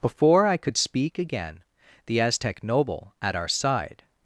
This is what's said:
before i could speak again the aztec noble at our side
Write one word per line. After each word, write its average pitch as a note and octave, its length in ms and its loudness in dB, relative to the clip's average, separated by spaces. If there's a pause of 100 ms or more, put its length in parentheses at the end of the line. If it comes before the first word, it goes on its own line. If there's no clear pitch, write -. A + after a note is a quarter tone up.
before E3 460 4
i F#3 100 0
could - 200 -6
speak - 420 -2
again F2+ 400 -6 (480)
the A2+ 120 0
aztec A#2 440 -2
noble A#2 580 -2
at G2 140 -2
our E2+ 120 -4
side - 560 -4 (220)